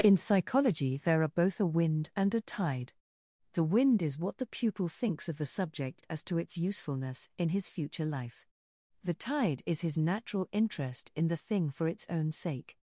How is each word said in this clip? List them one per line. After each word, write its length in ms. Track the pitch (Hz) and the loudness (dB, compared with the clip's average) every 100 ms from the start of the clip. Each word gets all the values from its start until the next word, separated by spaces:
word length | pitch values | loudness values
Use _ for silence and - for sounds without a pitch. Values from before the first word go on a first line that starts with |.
In 140 | 208 196 | 8 6
psychology 800 | - 196 - 262 277 165 135 135 | 6 2 4 2 2 2 -2 0
there 240 | 170 160 | 2 2
are 60 | 156 | 2
both 320 | - 180 - | 2 0 2
a 60 | |
wind 440 | 180 160 165 156 156 | 0 2 2 0 -2
and 180 | - 196 | 0 0
a 80 | 226 | 0
tide. 520 | - - 175 131 123 _ _ _ _ _ _ | -4 -2 -2 -2 -6 _ _ _ _ _ _
The 100 | - | 0
wind 380 | 160 208 269 226 | 2 4 4 4
is 160 | 156 139 | 2 -2
what 220 | 175 - | -6 -4
the 80 | 254 | -8
pupil 400 | - 226 - 175 | -2 -2 0 -4
thinks 420 | - 233 156 - | -2 -4 -2 -4
of 80 | 151 | -4
the 80 | |
subject 640 | 143 - 170 - 131 - _ | -4 -2 -4 -4 -6 -6 _
as 140 | 160 | -6
to 160 | - 165 | -2 -2
its 180 | 165 - | -2 -2
usefulness 720 | 180 202 - 135 131 127 - - | -2 -2 -4 -4 -4 -6 -8 -2
in 120 | 170 | 0
his 200 | 190 - | 0 -2
future 360 | - 147 - | -4 -6 -2
life. 420 | 156 143 120 - _ _ _ _ _ _ | -2 -2 -6 -12 _ _ _ _ _ _
The 100 | 180 | -6
tide 480 | 165 226 294 214 135 - | -4 -2 0 0 0 -2
is 140 | 160 | -2
his 180 | 170 151 | 0 0
natural 500 | 156 185 - 196 185 | 0 -2 -4 -4 -2
interest 600 | 208 220 - 131 127 - | 0 -2 -2 -6 -6 -8
in 120 | - 165 | -2 -2
the 100 | 165 | -2
thing 320 | - 208 156 | -2 0 0
for 180 | - 165 | 0 -2
its 200 | - - | -2 -4
own 220 | 170 156 | -2 -2
sake. 480 | - 175 131 - - _ | -2 -4 -4 -8 -20 _